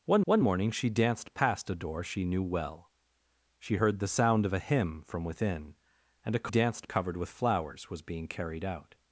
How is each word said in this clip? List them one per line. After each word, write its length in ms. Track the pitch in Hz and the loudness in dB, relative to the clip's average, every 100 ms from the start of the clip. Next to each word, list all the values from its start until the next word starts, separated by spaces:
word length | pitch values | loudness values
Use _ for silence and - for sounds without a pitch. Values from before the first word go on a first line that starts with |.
One 180 | - 208 | 4 4
one 180 | 175 220 | 6 6
morning 320 | 120 92 107 | 6 4 2
she 160 | - 123 | 0 0
danced 440 | 110 113 113 - | 4 2 2 -8
past 380 | - 131 104 - | 0 0 0 -6
a 60 | 87 | -6
door 260 | 85 80 | -4 -6
she 220 | 87 101 | -6 -4
knew 180 | 90 92 | 0 0
well; 480 | 92 87 76 80 _ _ _ _ _ _ _ _ | 0 -2 -4 -8 _ _ _ _ _ _ _ _
she 200 | - | -4
heard 240 | 101 107 101 | 2 2 2
the 80 | 101 | -2
sound 400 | - 117 110 101 | 2 4 4 2
of 60 | |
a 40 | 92 | -2
hymn 460 | - 143 87 78 | 2 2 2 -4
from 220 | - 90 | -8 -6
within, 500 | 82 82 107 82 73 - _ _ _ _ | -6 -2 -2 -2 -8 -20 _ _ _ _
and 100 | - | -4
a 120 | 113 - | -4 0
danced 440 | 113 117 - | 2 2 -2
covered 320 | - - 90 87 | -4 -2 -2 -4
with 140 | 85 | -6
flowers 580 | - 120 95 76 - - | -2 0 0 -2 -12 -12
was 140 | 73 | -12
being 240 | - 82 80 | -8 -8 -8
carried 360 | - 85 80 | -8 -6 -6
out. 320 | 95 82 - - _ | -6 -8 -12 -20 _